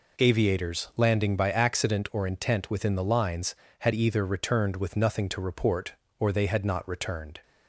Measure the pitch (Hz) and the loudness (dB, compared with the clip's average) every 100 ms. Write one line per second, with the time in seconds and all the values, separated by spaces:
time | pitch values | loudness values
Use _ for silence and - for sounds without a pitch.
0 | _ - 123 113 104 95 87 85 - - | _ 2 4 6 4 2 -2 -6 -8 2
1 | 117 110 104 98 98 104 120 - 113 104 | 2 4 2 2 0 2 0 0 0 0
2 | 101 110 95 92 - 110 - 101 107 95 | -2 -4 -2 -2 0 -2 -2 -2 0 0
3 | 95 117 98 85 90 - - _ 117 113 | 0 0 0 -4 -6 -10 -20 _ -2 2
4 | 113 107 95 98 - 117 101 92 95 107 | 2 2 -2 -4 0 0 0 -2 -4 0
5 | 110 - 98 - 92 - 117 90 - - | 0 0 -4 -4 -6 -2 0 0 -6 -16
6 | _ _ 107 98 101 110 98 90 87 90 | _ _ 0 0 0 0 0 -2 -4 -6
7 | - 85 78 78 _ _ | -6 -6 -10 -16 _ _